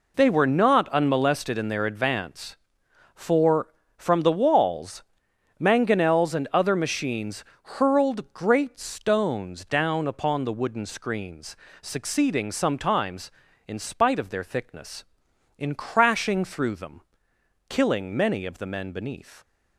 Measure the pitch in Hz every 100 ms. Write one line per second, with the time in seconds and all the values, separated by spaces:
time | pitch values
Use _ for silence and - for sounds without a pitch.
0 | _ - 269 156 139 147 233 269 - 147
1 | 143 135 139 147 - 110 110 107 107 107
2 | 131 120 82 - - - _ _ _ _
3 | _ _ - 165 160 156 - _ _ _
4 | - 175 160 165 277 285 98 82 87 -
5 | _ _ _ _ _ _ 175 233 226 202
6 | 160 165 170 156 139 170 190 190 156 -
7 | 143 113 104 101 - _ - - 277 277
8 | 269 240 - - 185 254 277 - - -
9 | - 214 202 113 92 87 - 143 160 160
10 | 147 - 151 147 123 110 123 113 104 -
11 | 123 110 92 80 - - - - - 135
12 | - - 285 143 104 - 160 143 170 208
13 | 98 92 - _ _ _ - 107 - -
14 | 240 240 101 95 90 127 - 82 - -
15 | - _ _ _ _ _ 143 143 - 226
16 | 233 220 - 190 185 - 127 95 87 76
17 | _ _ _ _ _ _ _ - 262 110
18 | 95 110 220 123 92 87 95 98 95 90
19 | 120 123 - - _ _ _